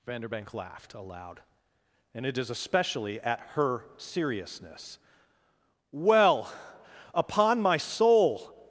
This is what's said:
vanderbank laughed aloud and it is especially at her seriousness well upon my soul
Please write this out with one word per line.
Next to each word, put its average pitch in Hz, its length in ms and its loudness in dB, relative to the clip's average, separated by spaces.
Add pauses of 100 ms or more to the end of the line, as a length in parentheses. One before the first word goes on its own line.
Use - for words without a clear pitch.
vanderbank 113 480 -8
laughed 92 400 -12
aloud 90 480 -16 (720)
and 117 120 -8
it 131 120 -4
is 127 120 -4
especially 117 720 -4
at 117 180 -2 (120)
her 127 340 -2 (120)
seriousness 98 1000 -8 (960)
well 175 600 4 (640)
upon 214 480 2
my 185 160 4
soul 214 800 2 (120)